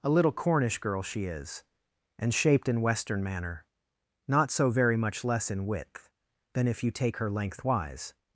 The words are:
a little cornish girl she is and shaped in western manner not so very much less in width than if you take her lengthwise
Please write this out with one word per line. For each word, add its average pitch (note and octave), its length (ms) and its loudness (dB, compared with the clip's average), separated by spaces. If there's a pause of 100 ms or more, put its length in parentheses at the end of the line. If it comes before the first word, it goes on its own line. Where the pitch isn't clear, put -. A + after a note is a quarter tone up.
a C#3+ 60 0
little D#3+ 220 4
cornish C#3+ 480 0
girl G2 220 -2
she G2 240 -4
is D#2 380 -8 (540)
and A#2 160 0
shaped C#3+ 340 4
in A#2 140 0
western A2 420 0
manner F2 420 -6 (600)
not C#3 220 4
so C#3 200 2
very A#2 280 4
much A2 260 -2
less A#2 280 -2
in F#2+ 140 -2
width - 440 -8 (440)
than B2 140 2
if A#2 160 -2
you A#2+ 80 0
take A#2+ 260 -2
her A2 120 -2
lengthwise G2+ 840 -4 (220)